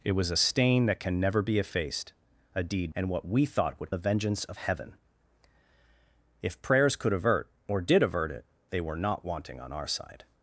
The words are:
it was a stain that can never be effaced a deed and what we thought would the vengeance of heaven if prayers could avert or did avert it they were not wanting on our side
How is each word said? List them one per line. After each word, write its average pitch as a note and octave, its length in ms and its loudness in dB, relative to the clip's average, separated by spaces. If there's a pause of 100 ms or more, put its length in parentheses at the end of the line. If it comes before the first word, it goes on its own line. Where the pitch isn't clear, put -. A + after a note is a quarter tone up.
it G2+ 100 0
was F#2 180 0
a E2+ 60 0
stain B2+ 500 4
that - 120 0
can F2+ 200 0
never G2 220 2
be G#2+ 180 2
effaced - 540 -4 (400)
a F#2 100 -2
deed F2 320 -2
and F#2 140 -2
what F2+ 160 -2
we A#2 200 2
thought D#2+ 340 -2
would - 140 -6
the F#2+ 80 -4
vengeance G#2 460 0
of - 160 -12
heaven - 380 -6 (1500)
if - 180 -4
prayers C#3 360 4
could A2 160 0
avert F#2+ 360 0 (180)
or G2+ 140 0
did D3+ 220 4
avert E2+ 280 0
it A#1+ 140 -10 (260)
they F2+ 100 0
were D#2+ 160 -4
not G2 280 -2
wanting D2+ 360 -8
on B1+ 120 -12
our D2 140 -6
side - 380 -10 (180)